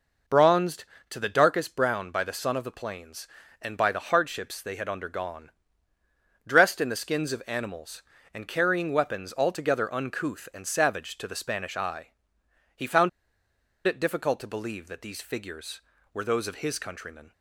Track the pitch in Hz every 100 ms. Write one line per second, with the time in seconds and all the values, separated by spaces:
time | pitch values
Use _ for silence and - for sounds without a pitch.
0 | _ _ _ 143 160 175 180 - - -
1 | _ 127 110 117 147 175 156 - 127 107
2 | 92 92 95 - 131 131 123 - 113 92
3 | 82 82 - - - _ 113 104 107 95
4 | - 170 160 - 95 - 101 98 104 95
5 | 87 92 90 80 78 _ _ _ _ _
6 | _ _ _ _ - 143 190 - 135 110
7 | - 151 151 127 - 120 113 85 78 -
8 | _ _ _ 113 107 165 175 180 170 147
9 | 143 101 92 - 147 180 147 131 107 127
10 | 131 - - 95 - 98 95 - 151 110
11 | - - 98 92 - 104 90 101 92 80
12 | 82 _ _ _ _ _ _ _ 131 165
13 | 175 _ _ _ _ _ _ _ 185 131
14 | 165 160 151 127 113 110 113 101 85 85
15 | 107 95 - 120 98 80 - - _ _
16 | _ 101 107 117 104 92 151 139 104 87
17 | - 78 76 _